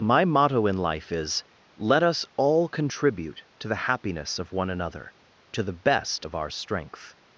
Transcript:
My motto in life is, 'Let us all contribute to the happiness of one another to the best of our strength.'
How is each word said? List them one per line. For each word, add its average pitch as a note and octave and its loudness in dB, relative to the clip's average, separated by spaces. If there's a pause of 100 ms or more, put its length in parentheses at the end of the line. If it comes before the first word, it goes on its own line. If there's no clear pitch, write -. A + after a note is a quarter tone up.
My B2 6
motto C#3+ 4
in G2 2
life E2 -2
is, D#2+ -4 (340)
'Let B2 4
us E3+ 0 (100)
all D#3 2
contribute B2 -2 (160)
to - -10
the G#2+ -4
happiness F2+ -4
of F2 -8
one F#2+ -2
another E2 -8 (380)
to - -4
the F#2 -6
best - -2
of E2 -10
our D2+ -4
strength.' - -10 (180)